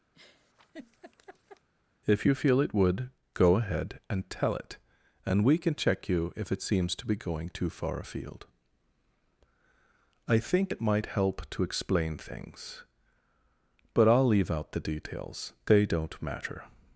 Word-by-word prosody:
If 105 0 +3
you 140 - +6
feel 135 -1 +3
it 140 - -1
would, 100 +5 +2 0.2
go 90 0 +6
ahead 110 -1 -3
and 95 -1 -3
tell - - -1
it, - - -10 0.5
and 100 +2 +2
we 145 +6 +6
can 170 -2 -1
check - - 0
you 85 -2 -1
if 105 -3 -7
it 95 - -2
seems 90 -3 0
to - - -11
be 105 - 0
going 85 -2 -6
too 90 -1 -4
far - - -5
afield." - - -11 1.8
"I 115 -1 +4
think 185 +11 0
it 115 -10 -2
might 105 +1 -1
help 95 -1 -1
to - - -2
explain 80 -5 -1
things. - - -12 1.1
But 115 -2 +7
I'll 125 +3 +7
leave 100 -6 +3
out 75 -2 -4
the - - -5
details 75 0 -7
they 105 -1 +6
don't 80 -3 -3
matter." - - -7
100 Hz, 145 wpm, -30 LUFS, 90-115 Hz, 1.8 s, But